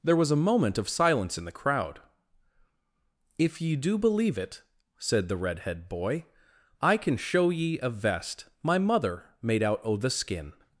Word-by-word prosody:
There 170 0 +5
was 165 -2 +4
a - - +5
moment 210 +10 +3
of - - -2
silence 160 - +3
in 85 - -9
the 85 - -10
crowd. 140 +8 -2 1.4
"If 160 0 +1
ye 165 -1 0
do 180 +10 0
believe 220 -1 +2
it," - - -7 0.3
said - - +1
the 95 - -2
red 90 -2 -3
head 85 -1 -8
boy, 105 - -4 0.6
"I 190 +8 +6
can 205 - 0
show 175 -1 +3
ye 165 -1 -1
a 125 0 -2
vest 110 -4 -3 0.2
my 170 +3 +3
mother 190 - +1 0.2
made 110 -1 +1
out 105 -1 +2
o' 110 -2 0
the 130 +6 -1
skin." 90 - -3
150 Hz, 180 wpm, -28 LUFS, -, 1.4 s, I